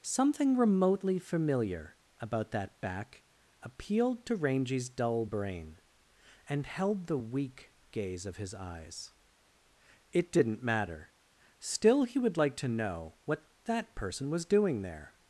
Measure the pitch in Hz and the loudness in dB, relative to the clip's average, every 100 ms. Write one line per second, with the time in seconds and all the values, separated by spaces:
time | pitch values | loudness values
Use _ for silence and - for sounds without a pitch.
0 | - - 277 294 277 254 226 190 185 196 | -2 2 4 4 4 6 6 6 6 4
1 | 190 185 - 170 156 131 107 85 76 - | 0 -2 0 0 2 2 2 -2 -8 -20
2 | _ _ 110 113 107 107 95 _ 98 92 | _ _ -4 -4 -2 -4 -6 _ -6 -6
3 | 104 - _ _ _ _ 120 - - 208 | -10 -16 _ _ _ _ -18 -16 -2 0
4 | 247 247 - 220 147 135 127 131 123 - | 0 -2 -4 0 2 2 0 -2 -4 -2
5 | 117 117 110 107 98 90 78 78 _ _ | 0 0 0 -2 -4 -6 -10 -18 _ _
6 | _ _ - - - 143 135 - 190 208 | _ _ -20 -20 -6 -6 -4 -2 -2 -2
7 | 170 147 110 131 135 - - _ _ 113 | -2 -4 -2 -4 -4 -8 -20 _ _ -6
8 | 98 90 98 87 98 95 92 85 80 - | -6 -6 -8 -8 -10 -8 -10 -12 -14 -16
9 | - _ _ _ _ _ _ _ _ - | -16 _ _ _ _ _ _ _ _ -20
10 | _ 175 175 180 117 110 123 113 95 80 | _ 0 2 2 2 0 0 0 -2 -8
11 | 85 _ _ _ _ _ - - 214 277 | -16 _ _ _ _ _ -10 4 4 4
12 | 247 277 240 165 147 127 135 113 107 85 | 2 0 0 2 0 0 -2 -2 -2 -4
13 | 80 - - 156 _ _ - 226 - - | -10 -10 -4 -4 _ _ -4 -4 -4 -6
14 | 98 - 135 170 170 202 202 117 95 78 | -6 -4 -4 -4 4 4 4 0 -4 -10
15 | 76 _ | -14 _